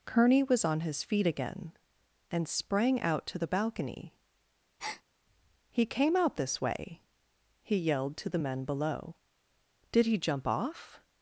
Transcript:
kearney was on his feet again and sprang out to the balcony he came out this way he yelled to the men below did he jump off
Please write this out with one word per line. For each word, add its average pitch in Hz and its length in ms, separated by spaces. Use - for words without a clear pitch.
kearney 247 380
was 254 220
on 156 160
his 165 220
feet 202 240
again 160 460
and 170 180
sprang 240 540
out 165 260
to - 120
the 160 80
balcony 185 720
he 233 160
came 294 320
out 349 180
this - 240
way - 420
he - 140
yelled 147 420
to - 120
the 175 80
men 131 280
below 143 520
did 226 140
he 220 120
jump 139 280
off 165 540